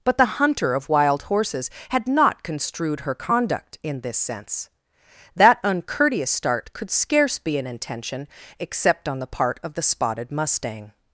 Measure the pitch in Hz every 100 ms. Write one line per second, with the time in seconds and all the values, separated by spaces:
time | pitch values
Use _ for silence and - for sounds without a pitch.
0 | - 247 240 - 294 285 143 131 135 151
1 | 147 143 - 202 214 131 127 - - 262
2 | 233 285 269 - - 151 - - 165 147
3 | 143 131 - 240 240 123 _ - 156 135
4 | 120 - - 107 107 - - _ _ _
5 | _ - - - 208 - 208 185 - -
6 | 294 233 131 - 139 120 - - 196 -
7 | - 294 285 - 165 147 127 120 - 117
8 | - 131 143 - - - - - 196 -
9 | - 135 131 - 127 - 160 151 - -
10 | 120 113 120 147 156 - 120 110 104 _
11 | _